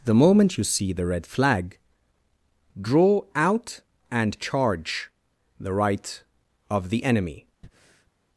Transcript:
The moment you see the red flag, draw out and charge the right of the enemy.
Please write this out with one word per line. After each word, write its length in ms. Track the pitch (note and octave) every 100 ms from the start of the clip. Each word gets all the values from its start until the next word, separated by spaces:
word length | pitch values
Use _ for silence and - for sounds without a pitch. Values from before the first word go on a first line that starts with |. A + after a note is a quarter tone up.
The 120 | A#2
moment 420 | A2 D#3+ G#3 G3+ -
you 60 |
see 300 | G2 - F#2+
the 120 | F#2
red 220 | F2 F2 -
flag, 500 | - C#3 G#2 F2+ - _ _ _ _ _ _ _ _ _ -
draw 400 | G#2 D3 F#3+ G3+ -
out 460 | C#3+ E3 A3+ - - _ _ _
and 300 | A#2+ A2 -
charge 720 | - C#3 B2 F2 D#2+ - - _ _ _ _ _
the 140 | G2
right 500 | G2 G#2 G2+ - - _ _ _ _ _
of 180 | G#2 F2+
the 160 | A2+
enemy. 460 | C3+ A2+ F2+ C#2+ _ _ - _ _ _ _ _ _